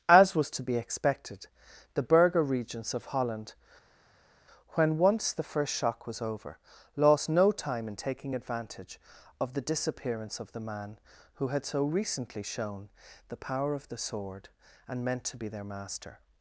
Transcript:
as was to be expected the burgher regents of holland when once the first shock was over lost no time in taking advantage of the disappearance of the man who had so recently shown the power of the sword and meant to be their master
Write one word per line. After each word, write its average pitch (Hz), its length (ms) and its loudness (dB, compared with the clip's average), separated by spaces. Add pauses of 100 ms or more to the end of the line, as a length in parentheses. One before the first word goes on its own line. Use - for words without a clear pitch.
as 185 260 10
was 156 160 2
to - 120 -8
be 123 140 0
expected - 680 -2 (460)
the 139 100 0
burgher 170 400 6
regents 123 500 -2
of 117 140 -6
holland 117 460 -2 (1200)
when 156 240 2
once 196 340 2
the - 100 -6
first 143 320 -2
shock - 320 -2
was 117 160 -8
over 107 360 -6 (380)
lost 147 320 6
no 180 240 4
time 120 360 -6
in 104 80 -8
taking 135 400 -6
advantage 117 680 -8 (400)
of 127 140 -4
the 135 80 -2
disappearance 120 760 -4
of 107 120 -12
the 117 80 -8
man 107 380 -8 (380)
who 135 120 -4
had 139 160 -4
so 143 200 -2
recently 147 580 -4
shown 101 480 -8 (380)
the 127 80 -10
power 139 380 -4
of 135 140 -8
the 117 100 -10
sword 98 500 -8 (400)
and 120 160 -6
meant 127 200 -2
to - 120 -8
be 113 120 -8
their 104 160 -8
master 98 580 -10 (200)